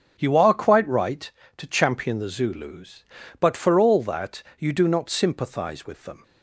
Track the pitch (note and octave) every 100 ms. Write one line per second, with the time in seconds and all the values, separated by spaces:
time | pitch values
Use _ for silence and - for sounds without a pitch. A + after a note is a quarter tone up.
0 | _ _ C#3+ D3 G3+ G#3 - G#3+ E3+ B2
1 | F#2 D3 - _ _ - C#3+ - C#3 B2+
2 | - A2+ G#2 F#2+ A#2+ D#2 D2 D#3 - -
3 | _ - - - E3+ - F3+ F3 A3+ G3+
4 | G#2+ E2 G2 - - _ D3+ D3+ F3 E3+
5 | - - F#3 - B2 - E2+ D#2 - D#2+
6 | - D2+ _ _